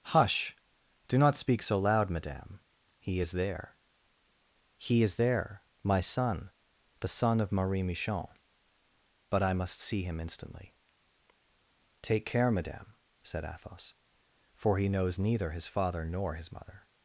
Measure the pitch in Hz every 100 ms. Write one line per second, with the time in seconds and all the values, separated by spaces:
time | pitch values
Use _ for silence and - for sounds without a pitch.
0 | - 160 110 - - - _ _ _ _
1 | - 127 147 139 - 120 - 101 101 110
2 | 95 82 76 67 - 95 _ _ _ _
3 | - 90 87 90 95 87 - _ _ _
4 | _ _ _ _ _ _ _ _ - 117
5 | 110 - 120 120 92 101 _ _ 98 95
6 | - - 123 - 98 _ _ _ _ _
7 | - - 117 113 104 98 95 95 92 87
8 | - 95 - - _ _ _ _ _ _
9 | _ _ _ 98 95 92 90 - - 104
10 | 90 82 82 - - - - _ _ _
11 | _ _ _ _ _ _ _ _ _ _
12 | - 107 - 120 123 98 78 - - -
13 | _ _ - 82 78 82 - 92 - _
14 | _ _ _ _ _ _ 110 98 98 98
15 | 92 90 101 117 85 85 - - 92 85
16 | 80 90 95 82 80 - - - _ _